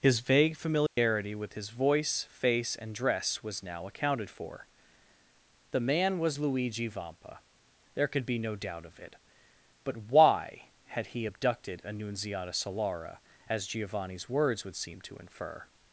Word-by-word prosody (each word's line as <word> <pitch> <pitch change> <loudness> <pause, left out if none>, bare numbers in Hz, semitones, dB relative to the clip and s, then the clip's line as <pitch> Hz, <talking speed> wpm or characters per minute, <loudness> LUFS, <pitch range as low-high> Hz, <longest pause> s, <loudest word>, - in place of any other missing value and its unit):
His 130 -4 +6
vague 145 +6 +5
familiarity 120 -10 +2
with 105 0 -7
his 105 -1 -7
voice, 140 +6 +2
face 120 -2 +2
and 110 -1 -10
dress - - +1
was 105 -3 -5
now 85 -2 -8
accounted 120 +1 -2
for. - - -11 1.1
The - - +2
man 170 +10 +2
was 165 -4 0
Luigi 125 -5 0
Vampa. 85 -6 -11 0.6
There 145 - +2
could 140 -3 -2
be 120 -1 -1
no 110 -1 -3
doubt 85 -4 -7
of 80 - -22
it. - - -16 0.7
But - - -4
why 155 - +7 0.2
had - - -4
he 115 -2 -4
abducted 110 -3 -2
Annunziata 100 -3 -5
Solara, 100 -2 -3 0.3
as 110 -3 -1
Giovanni's 100 -4 -5
words 135 -5 +2
would 95 -3 -11
seem - - -6
to - - -13
infer? - - -11
115 Hz, 145 wpm, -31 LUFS, 100-135 Hz, 1.1 s, why